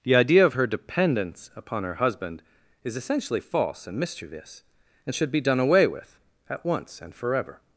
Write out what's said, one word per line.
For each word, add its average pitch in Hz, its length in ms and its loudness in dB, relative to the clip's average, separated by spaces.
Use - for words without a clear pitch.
The 127 120 4
idea 147 300 8
of 143 80 2
her 127 120 0
dependence 110 880 -2
upon 110 280 -8
her 90 120 -6
husband 92 460 -2
is 117 120 -8
essentially 170 440 -4
false - 460 -4
and 90 120 -8
mischievous, 80 680 -10
and 127 80 -6
should 139 200 -2
be 151 80 0
done 127 180 2
away 147 300 6
with, - 280 -10
at 139 160 -8
once 160 380 -4
and 82 120 -14
forever. 120 460 -4